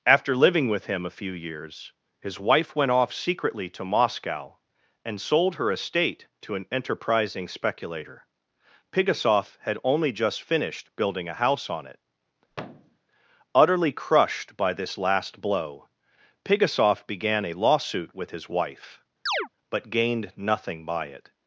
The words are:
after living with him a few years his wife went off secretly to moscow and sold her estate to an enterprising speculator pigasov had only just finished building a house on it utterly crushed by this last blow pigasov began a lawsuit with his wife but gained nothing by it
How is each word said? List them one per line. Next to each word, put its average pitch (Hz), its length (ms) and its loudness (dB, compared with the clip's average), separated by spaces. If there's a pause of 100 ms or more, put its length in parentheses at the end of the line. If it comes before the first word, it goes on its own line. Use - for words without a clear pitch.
after 135 300 4
living 151 320 4
with 104 200 -2
him 90 180 -4
a 87 100 -6
few 95 160 -8
years 80 600 -12 (300)
his 98 180 -8
wife 127 360 2
went 143 140 2
off 123 240 2
secretly 120 560 -4
to - 160 -10
moscow 92 720 0 (480)
and 107 160 -8
sold 170 340 2
her 117 160 -2
estate 110 580 -2 (120)
to 104 160 -8
an 95 160 -6
enterprising 113 760 -2
speculator - 760 -6 (680)
pigasov 123 680 2
had 107 220 -4
only 143 300 2
just 104 280 0
finished 127 540 -2
building 95 320 -2
a 82 60 -6
house 123 360 0
on 78 160 -6
it 65 140 -20 (1600)
utterly 165 360 4
crushed - 640 2
by 95 160 0
this 92 280 -6
last 95 420 0
blow 80 460 -2 (560)
pigasov 147 640 2
began 107 360 -2
a 87 140 -4
lawsuit 107 560 0
with 90 160 -8
his 85 180 -10
wife 85 540 -4 (680)
but 107 220 -4
gained 113 440 0
nothing 98 480 -4
by 82 220 -4
it 69 240 -18 (160)